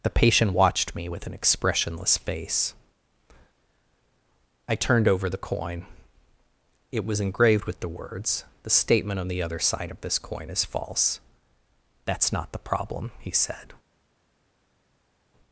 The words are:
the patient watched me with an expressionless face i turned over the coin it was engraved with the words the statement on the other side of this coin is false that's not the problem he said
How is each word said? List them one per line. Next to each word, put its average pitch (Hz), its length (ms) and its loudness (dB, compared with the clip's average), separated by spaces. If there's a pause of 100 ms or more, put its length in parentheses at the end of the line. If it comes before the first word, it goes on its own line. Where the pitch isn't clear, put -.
the 107 60 0
patient 110 440 6
watched 92 420 4
me 87 140 -6
with 87 200 -8
an 95 80 -8
expressionless - 840 0
face - 560 -4 (1900)
i 117 60 2
turned 113 320 4
over 98 200 4
the 92 120 -4
coin 87 480 -6 (1040)
it 113 120 -2
was 107 160 -2
engraved 104 460 4
with - 160 -6
the 92 80 -4
words - 560 -6 (200)
the - 120 0
statement 101 460 2
on 90 80 -2
the 90 120 -2
other 82 200 -2
side 87 300 -2
of - 100 -12
this - 180 -4
coin 76 300 -8
is - 160 -2
false - 560 -2 (840)
that's - 280 0
not 87 180 -4
the - 80 -8
problem - 640 -4
he 92 100 -6
said - 420 -4 (1800)